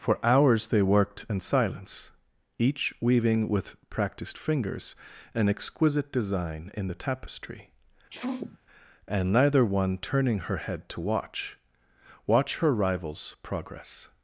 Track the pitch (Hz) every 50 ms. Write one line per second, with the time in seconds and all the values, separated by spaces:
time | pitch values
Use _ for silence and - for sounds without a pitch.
0 | - - 104 - - 117 123 139 147 135 117 110 - - - 107 98 95 101 104
1 | 98 - - - - - 107 95 - - - 131 120 95 - 101 98 - - -
2 | - - _ _ _ _ _ _ _ _ _ - 117 131 143 - - - - _
3 | 123 120 127 120 110 113 113 113 110 - 104 98 - - - _ _ _ - -
4 | 104 95 - - 110 - - - - - 156 147 107 98 - 80 - - - -
5 | - - - - - - _ 117 107 101 101 - - - _ - 160 156 143 147
6 | 135 - - 127 107 98 98 90 87 82 80 78 82 90 - 107 95 92 87 -
7 | - 135 131 127 - - - - - - - - - _ _ _ _ _ _ _
8 | _ _ - - - 247 240 254 - - - _ _ _ - - - - _ _
9 | _ - 104 98 92 92 98 120 139 143 143 139 123 101 98 98 95 95 95 90
10 | - - - 139 139 127 113 98 85 - 101 90 - - 92 80 - _ - -
11 | 85 98 110 104 - - - - - - - _ _ _ _ _ _ _ _ _
12 | _ - - - _ - 110 127 139 - - - 170 156 127 107 98 95 92 87
13 | 87 78 76 - - - - _ - - 101 85 82 - - - - - - -
14 | - - _ _